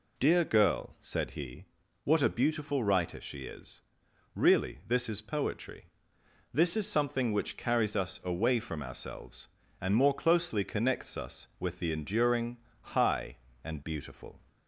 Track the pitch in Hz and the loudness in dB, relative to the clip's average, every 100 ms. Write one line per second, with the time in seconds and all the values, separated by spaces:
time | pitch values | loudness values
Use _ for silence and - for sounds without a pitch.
0 | _ _ 143 175 147 107 98 62 - - | _ _ 2 4 4 4 4 2 -6 -12
1 | - 85 71 78 65 71 - _ _ _ | -4 -2 -2 -4 -8 -10 -16 _ _ _
2 | - 156 127 90 143 151 139 143 104 95 | 0 2 2 2 0 0 -4 -2 2 2
3 | 82 65 - 71 64 50 50 - _ _ | 0 -8 -10 -8 -8 -10 -14 -16 _ _
4 | _ _ _ 98 147 185 69 57 - 123 | _ _ _ 0 4 4 0 -10 -2 0
5 | - 104 - 151 120 - - - - _ | 0 -4 -4 -2 -2 -4 -10 -12 -16 _
6 | _ _ _ _ _ 123 175 220 196 156 | _ _ _ _ _ 2 4 4 2 2
7 | 143 135 123 104 - - - 120 107 104 | 0 0 2 0 -2 -6 0 2 2 0
8 | 90 - 92 90 117 123 - 80 64 64 | -2 -2 -2 0 2 0 -2 -6 -4 -6
9 | - 55 62 - - _ _ _ 95 107 | -6 -8 -12 -14 -16 _ _ _ 2 4
10 | 139 139 165 170 - 107 92 104 123 127 | 4 4 4 4 2 -2 0 0 0 -2
11 | - - 62 - - _ 92 - 85 78 | -4 -6 -6 -8 -10 _ -4 -2 -2 -2
12 | 71 107 120 120 117 120 _ _ - 131 | -2 0 2 2 -2 -8 _ _ -4 2
13 | 117 65 58 - - _ 78 78 80 76 | 2 2 -4 -14 -20 _ -8 -6 -4 -6
14 | - - 57 - _ _ | -6 -14 -16 -16 _ _